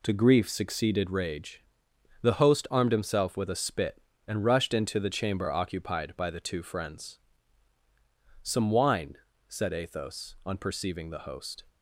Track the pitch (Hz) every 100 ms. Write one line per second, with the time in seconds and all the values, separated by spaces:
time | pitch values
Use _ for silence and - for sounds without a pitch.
0 | - 101 120 127 - - 101 - 110 101
1 | 92 95 87 76 - - _ _ _ _
2 | _ - 120 107 147 147 - 131 123 113
3 | 101 107 92 - 98 90 - - 90 -
4 | _ _ - 107 107 131 - 113 107 107
5 | 98 - 107 95 90 76 90 95 - 85
6 | 76 - 87 82 - 90 82 90 78 78
7 | - - _ _ _ _ _ _ _ _
8 | _ _ _ - - 127 107 110 139 104
9 | 71 - _ _ _ - 98 85 82 -
10 | 69 - - - - 92 98 - 98 85
11 | 80 78 - 67 - - - _